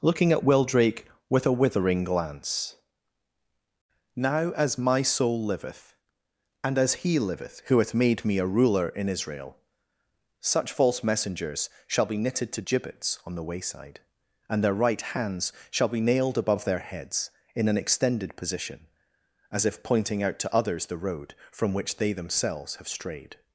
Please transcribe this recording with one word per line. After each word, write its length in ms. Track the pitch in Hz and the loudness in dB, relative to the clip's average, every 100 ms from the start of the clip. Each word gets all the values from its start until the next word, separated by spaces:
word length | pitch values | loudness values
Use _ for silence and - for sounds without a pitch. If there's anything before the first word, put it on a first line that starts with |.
looking 280 | 151 175 175 | 2 4 4
at 120 | 156 | 4
Wildrake 640 | 135 139 127 131 117 - - _ _ | 6 6 6 6 4 2 -16 _ _
with 160 | 127 | 2
a 60 | 135 | 4
withering 520 | 123 131 104 92 90 | 4 4 4 2 2
glance. 720 | 90 90 80 71 - - - - _ _ _ _ _ _ _ _ _ _ _ _ _ | 2 0 -2 -8 -8 -6 -8 -12 _ _ _ _ _ _ _ _ _ _ _ _ _
"Now, 340 | - 131 151 170 | -4 0 0 -2
as 220 | - 147 | 0 0
my 280 | - 127 131 | 2 2 2
soul 420 | 135 - 123 117 | 2 2 2 2
liveth, 480 | 107 92 - - - _ _ _ _ _ _ _ | -2 -2 -6 -12 -20 _ _ _ _ _ _ _
and 160 | 135 131 | -2 2
as 260 | 131 - | 2 0
He 160 | 180 160 | 0 2
liveth 420 | 101 85 - - - | 0 -4 -10 -14 2
who 140 | 127 | 4
hath 140 | 104 | 4
made 300 | 117 123 113 | 2 2 2
me 140 | 107 98 | 0 0
a 80 | 92 | 2
ruler 420 | 104 123 98 87 | 4 4 4 0
in 220 | - 98 | -2 -4
Israel, 480 | 92 - 71 67 - _ _ _ _ _ _ _ _ | -4 -6 -10 -12 -16 _ _ _ _ _ _ _ _
such 320 | - - 131 | -2 -2 -2
false 320 | - 127 123 | 4 4 4
messengers 640 | 113 107 104 87 80 71 - _ _ | -2 0 -2 -4 -6 -6 -8 _ _
shall 200 | - 104 | 0 0
be 100 | 107 | 0
knitted 380 | 120 - 117 | -2 -2 -6
to 80 | - | -6
gibbets 580 | 98 127 - - - - | -2 -2 -2 -8 -8 -8
on 80 | - | -8
the 160 | 87 80 | -8 -6
wayside, 520 | 87 - 69 69 - _ _ _ _ _ | -6 -8 -12 -16 -20 _ _ _ _ _
and 160 | 107 | 0
their 120 | 104 | 2
right 260 | 98 120 107 | 4 2 2
hands 500 | - - 107 92 - - - | -4 -4 -4 -4 -8 -10 -10
shall 160 | - 117 | -2 0
be 140 | 117 | 2
nailed 360 | 117 127 131 120 | 2 2 2 0
above 280 | 107 101 | 0 0
their 200 | - 90 | 0 -4
heads, 460 | - 87 67 - - _ _ | -6 -12 -8 -8 -8 _ _
in 120 | 120 110 | -2 0
an 100 | 104 | 0
extended 600 | - - 131 117 95 - | 0 0 0 0 -6 -8
position, 480 | 87 90 - 71 - _ _ _ _ _ _ | -8 -6 -8 -12 -20 _ _ _ _ _ _
as 140 | 101 | 0
if 160 | 104 - | 0 -2
pointing 400 | - 120 104 104 | 0 0 0 -2
out 160 | 101 - | -2 -4
to 180 | - | 0
others 340 | 117 107 85 - | 0 0 -4 -6
the 100 | 87 | -6
road 360 | 95 80 73 - - | -4 -6 -10 -18 -20
from 220 | - 107 | -4 -2
which 240 | 95 - - | -2 -4 -2
they 160 | 104 | -2
themselves 640 | 92 85 - 113 78 71 - | -2 -4 -4 -2 -6 -10 -12
have 120 | 90 | -12
strayed!" 500 | - 92 76 64 - _ | -10 -8 -10 -14 -20 _